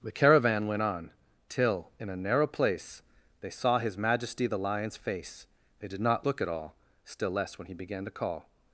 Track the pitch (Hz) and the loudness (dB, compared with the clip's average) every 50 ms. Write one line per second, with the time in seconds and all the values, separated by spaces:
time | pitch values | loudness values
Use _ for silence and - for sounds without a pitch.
0 | - 113 - - 143 143 156 147 117 117 110 107 107 107 104 104 110 104 92 85 | -10 -10 0 6 8 10 10 10 8 4 2 2 0 0 0 0 0 0 0 -2
1 | 82 - - _ _ _ _ _ _ _ - - 127 117 101 87 - - _ _ | -8 -12 -18 _ _ _ _ _ _ _ -2 2 2 2 2 0 -6 -12 _ _
2 | 117 101 92 92 95 98 117 143 151 147 - - 139 110 92 82 - - - - | -8 -8 -6 -4 -2 0 2 2 2 0 0 2 2 2 2 0 -6 -14 -20 -20
3 | _ _ _ - _ _ _ _ - 95 - - - 123 120 123 113 110 92 98 | _ _ _ -20 _ _ _ _ -12 -12 -10 -2 0 2 2 2 0 -2 -4 -2
4 | 107 113 120 117 120 - - - 127 107 107 98 98 98 104 104 107 110 - - | 0 0 0 0 -2 -8 -4 -2 -2 -2 0 -2 -2 -2 -2 -2 -4 -6 -8 -6
5 | - 113 101 90 78 - - - - _ _ _ _ _ _ _ 104 95 98 98 | -6 -6 -6 -4 -8 -12 -18 -18 -20 _ _ _ _ _ _ _ -12 -10 -6 0
6 | 110 120 117 - - 139 139 - 98 87 82 80 78 76 - _ _ _ _ _ | 2 2 2 2 0 -2 0 0 -2 -2 -2 -6 -8 -10 -16 _ _ _ _ _
7 | _ - - - 110 95 92 98 95 - - - 90 95 92 85 92 92 101 95 | _ -20 -8 -4 -4 -2 -2 -2 -4 -4 -8 -14 -12 -12 -10 -12 -8 -8 -8 -8
8 | 98 - _ - 117 95 85 80 - _ _ _ _ _ | -8 -10 _ -6 -4 -4 -4 -6 -10 _ _ _ _ _